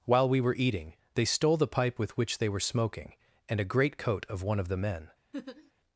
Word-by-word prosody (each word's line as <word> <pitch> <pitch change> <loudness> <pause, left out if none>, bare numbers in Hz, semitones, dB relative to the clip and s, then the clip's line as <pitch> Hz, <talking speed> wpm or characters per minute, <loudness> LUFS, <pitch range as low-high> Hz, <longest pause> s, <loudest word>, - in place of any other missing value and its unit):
While 125 +2 +5
we 130 0 +3
were 125 0 +2
eating 100 -12 -1 0.2
they 120 - +3
stole 155 +6 +4
the 150 -3 +3
pipe 125 -1 -1
with 110 -3 -4
which 120 - 0
they 110 - 0
were 100 0 -3
smoking 115 +3 -2 0.3
and 115 -2 -1
a 105 - +1
great 135 +9 +2
coat 115 -6 -3
of 95 -4 -7
one 105 +1 -1
of 95 -2 -4
the 95 - -2
men. 90 -5 -4
115 Hz, 220 wpm, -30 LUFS, 100-125 Hz, 0.3 s, While